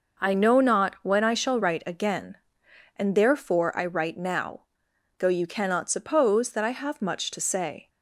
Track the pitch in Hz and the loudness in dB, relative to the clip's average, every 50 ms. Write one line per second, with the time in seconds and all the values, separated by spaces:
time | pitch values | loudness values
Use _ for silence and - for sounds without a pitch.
0 | _ _ _ _ 190 196 196 196 202 220 240 262 269 254 226 196 196 - - - | _ _ _ _ -2 0 2 2 4 6 6 6 4 4 4 2 2 0 -4 -8
1 | _ 190 196 208 220 226 240 - - 269 262 233 202 175 165 156 - - 175 170 | _ 0 2 2 2 2 0 0 -2 -2 0 0 0 0 -2 -2 -6 -10 -8 -4
2 | 208 208 190 147 90 90 - _ _ _ _ _ _ _ - - - _ _ - | -4 -2 -2 -4 -6 -12 -20 _ _ _ _ _ _ _ -20 -20 -20 _ _ -2
3 | 202 196 190 208 208 240 294 - - - 180 175 170 170 - - 180 175 175 170 | -2 2 4 4 4 4 4 0 0 0 0 2 2 0 -2 -4 -6 -4 -2 -2
4 | 160 165 - - 175 185 180 160 - - - - _ _ _ _ _ _ _ _ | -4 -4 -6 -6 -6 -4 -2 -4 -4 -6 -12 -16 _ _ _ _ _ _ _ _
5 | _ _ _ _ - 185 185 175 175 170 - - 202 190 185 170 - - - - | _ _ _ _ 0 2 2 2 -2 -4 -4 -4 -2 -2 -2 -2 -2 -4 -6 -6
6 | - - 294 311 269 214 202 220 240 - - 220 208 226 254 - 277 285 294 _ | -4 0 2 4 4 4 4 2 0 -2 -4 -4 -4 -4 -4 -6 -8 -8 -6 _
7 | 214 175 156 - - - - 170 - - - 190 175 151 127 - - _ _ _ | -4 -4 -4 -6 -8 -10 -8 -6 -4 -4 -2 -4 -4 -6 -8 -12 -18 _ _ _